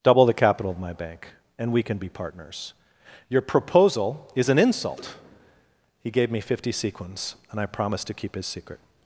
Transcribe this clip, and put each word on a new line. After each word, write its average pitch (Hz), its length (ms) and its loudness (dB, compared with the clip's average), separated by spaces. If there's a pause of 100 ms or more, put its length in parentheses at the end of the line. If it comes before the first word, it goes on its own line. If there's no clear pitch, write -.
"Double 127 220 8
the 117 80 4
capital 101 380 2
of 87 80 -10
my 87 140 -8
bank, 82 400 -12 (240)
and 117 140 -4
we 117 120 2
can 110 140 -4
be 92 120 -10
partners." 85 640 -14 (560)
"Your 127 120 2
proposal 147 920 2
is 127 140 2
an 135 80 4
insult." 180 600 0 (840)
He 117 100 -8
gave 120 200 0
me 113 100 -4
fifty 120 300 -4
sequins, - 640 -8 (160)
and 110 80 -6
I 104 60 -2
promised 101 420 -4
to 104 60 -10
keep - 220 -10
his 95 120 -8
secret. - 320 -14 (260)